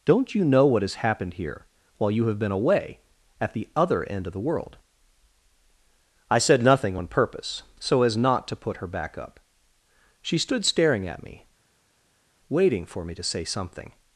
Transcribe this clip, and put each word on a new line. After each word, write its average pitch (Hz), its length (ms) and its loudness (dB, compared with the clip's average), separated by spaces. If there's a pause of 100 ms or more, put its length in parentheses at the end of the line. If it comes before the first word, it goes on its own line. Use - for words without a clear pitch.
"Don't 226 300 2
you 208 100 2
know 135 220 6
what 120 160 4
has 98 140 -4
happened 104 400 -2
here 78 320 -8 (300)
while 104 140 0
you 113 160 2
have 104 120 -2
been 104 120 -2
away 123 500 -2 (380)
at 113 140 -4
the - 220 -8
other 151 300 0
end 98 200 -6
of 87 80 -8
the 98 60 -6
world?", - 380 -6 (1500)
I 117 100 4
said 127 240 4
nothing 117 340 4
on 87 120 -6
purpose, - 560 -2 (180)
so 127 220 2
as 113 120 2
not 123 320 0
to - 80 -8
put - 220 -8
her 92 100 -10
back 85 300 -8
up. - 240 -16 (800)
She - 160 -2
stood 226 260 -2
staring 135 420 2
at 82 160 -10
me, - 260 -18 (1000)
waiting 135 380 2
for 87 180 -10
me 85 120 -10
to 90 60 -12
say 87 200 -6
something. - 520 -8 (200)